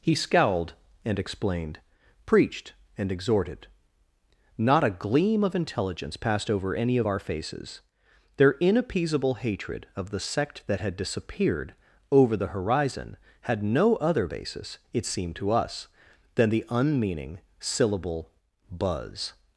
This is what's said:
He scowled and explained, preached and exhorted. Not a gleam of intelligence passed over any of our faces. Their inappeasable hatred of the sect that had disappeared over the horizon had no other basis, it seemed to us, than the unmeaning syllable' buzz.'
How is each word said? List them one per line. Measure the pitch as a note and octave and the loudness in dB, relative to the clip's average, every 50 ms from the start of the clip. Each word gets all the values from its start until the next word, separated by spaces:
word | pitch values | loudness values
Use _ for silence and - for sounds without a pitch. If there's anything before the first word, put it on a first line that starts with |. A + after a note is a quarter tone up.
He | - E3+ D#3 | 2 2 0
scowled | - - - - F3 D3+ A2 F#2+ E2+ E2+ E2+ - _ _ _ - _ _ | 0 0 2 4 4 4 4 2 0 -2 -4 -8 _ _ _ -20 _ _
and | A#2 G2+ G2 | -2 -2 -2
explained, | F#2 - - - - G2 F2+ E2+ D#2+ D#2 D2+ - _ _ _ _ _ _ _ _ _ | -2 -6 -6 -4 -2 -2 -2 -2 -4 -6 -8 -12 _ _ _ _ _ _ _ _ _
preached | - A3+ G#3 C3 - - - - - - _ - _ _ | 4 4 4 4 4 -2 -12 -14 -16 -20 _ -20 _ _
and | - G#2 F#2 | -6 -4 -4
exhorted. | F#2+ F2 F#2 A#2+ A2+ G2+ F2 E2+ D2 - - - - _ _ _ _ _ _ _ _ _ _ _ _ _ _ _ _ | -4 -4 0 2 2 2 2 -2 -8 -12 -16 -20 -20 _ _ _ _ _ _ _ _ _ _ _ _ _ _ _ _
Not | - A2 B2 C#3+ D#3+ D3+ | 0 2 4 4 4 4
a | A#2 | 2
gleam | F#2+ F2+ - G2+ A2+ D3 F3+ G#3+ A3 G#3+ G#3 | 0 -2 -2 2 2 4 4 4 2 2 2
of | F#3+ F3 | 2 0
intelligence | F#3 E3 - - - G2 F#2+ F2 - - D2 - | -2 -2 -2 -2 -2 -2 -2 -2 -6 -8 -10 -8
passed | - - A#2 G#2+ G2+ - - | -4 0 0 0 0 0 0
over | G#2+ F#2+ F#2 F#2+ - | 0 0 0 0 0
any | F#2+ A#2 B2 B2 | 0 0 2 2
of | B2 A2 | 2 2
our | G#2 G2 F#2+ | 0 0 -2
faces. | - - F2 D#2 D#2 - - G1+ - - - - _ _ _ _ _ _ _ _ _ _ _ | -2 -4 -6 -4 -6 -8 -10 -10 -12 -12 -16 -18 _ _ _ _ _ _ _ _ _ _ _
Their | - C#3+ C#3+ C#3 - | 6 6 6 6 4
inappeasable | F3 F3+ G#3 B3 B3 B3 - F#3 E3+ D#3+ D#3 C#3+ C3+ C3 B2+ | 2 4 4 4 0 0 -2 -2 0 0 0 0 0 0 -2
hatred | - - A#2 G2+ - - - - - - _ _ | 0 -2 -2 -2 -2 -4 -8 -8 -10 -10 _ _
of | G2 F#2 G2+ | -8 -8 -6
the | G#2 F#2+ | -6 -6
sect | - - - D3 C#3+ - - - - | -6 -4 -2 -2 -2 -4 -6 -14 -4
that | - G2+ F#2 | -4 -4 -2
had | G#2 G2+ E2+ | -2 -4 -4
disappeared | - F#2+ - - - - - - - G3+ D#3 F#2 D2+ C2+ C#2 - _ _ _ _ _ _ _ | -4 -6 -6 -6 -8 -10 -10 -4 -2 0 0 0 -2 -6 -10 -14 _ _ _ _ _ _ _
over | C#3 C#3 C3+ A2+ A2 | 6 6 6 6 4
the | F#2 G2 E2+ | 0 -2 -4
horizon | G2+ G2 F2+ G#2 B2 C#3+ D3 B2+ - - B1 A1 G#1 - _ - _ _ | -4 -4 -2 0 0 0 0 -2 -4 -8 -12 -12 -16 -18 _ -20 _ _
had | - - A#2+ G#2 | -4 -4 -2 -2
no | G#2 G#2 A2+ C#3+ G3 A#3 A3+ | 0 0 2 4 4 4 2
other | - C#3+ E3 E3+ C3+ F#2+ | 2 0 0 0 0 0
basis, | D#2 - G1+ - - - - - - - - _ _ - | -2 -4 -8 -10 -10 -12 -12 -12 -12 -16 -18 _ _ -6
it | A#2+ - | -4 -4
seemed | - - G#2 F2+ E2+ D#2+ | -4 -6 -4 -4 -6 -6
to | - G2+ G2 | -4 -2 0
us, | A2 A#2 - - - - - - _ _ - - - _ _ _ _ | 2 2 0 -2 -8 -14 -16 -18 _ _ -20 -20 -20 _ _ _ _
than | - A#2 G#2+ | 2 4 4
the | A2 A2+ - - | 4 0 -2 -2
unmeaning | A#2+ A#2+ C3 D3+ D3+ B2+ A2 G2 F2 D#2 C2+ C2+ E2+ F#2 _ _ _ _ | 0 0 2 2 2 0 0 -2 -4 -6 -8 -10 -12 -16 _ _ _ _
syllable' | - - - - - G#2+ G2+ F#2 E2+ F2+ E2 E2 D#2+ _ _ _ _ _ _ _ _ _ | -10 -8 0 2 2 2 2 -2 -4 -4 -6 -6 -8 _ _ _ _ _ _ _ _ _
buzz.' | F2+ E2+ G2 F#2 E2+ C#2 A1+ G1+ G1+ - - - - _ _ _ _ | -6 -2 -2 -2 -2 -4 -6 -10 -10 -10 -10 -10 -12 _ _ _ _